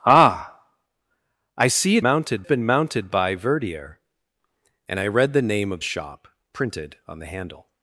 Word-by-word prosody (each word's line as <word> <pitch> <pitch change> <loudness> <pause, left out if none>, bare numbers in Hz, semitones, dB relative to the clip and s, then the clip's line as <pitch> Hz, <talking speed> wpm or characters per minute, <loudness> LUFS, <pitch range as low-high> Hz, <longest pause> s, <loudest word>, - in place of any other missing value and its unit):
"Ah! - - +6 1.0
I 120 - +4
see 190 - +3
it 230 - +1
mounted 130 - -1
been 125 -6 0
mounted 125 -6 0
by 95 -1 0
Verdier," 90 - -5 0.9
and 90 - -5
I 100 - -2
read 125 +6 +1
the 140 - +3
name 105 -4 -2
of 85 - -11
shop - - -8 0.2
printed 75 -1 -7
on 75 - -15
the 80 - -15
handle. 95 -2 -13
105 Hz, 155 wpm, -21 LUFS, 95-135 Hz, 1.0 s, Ah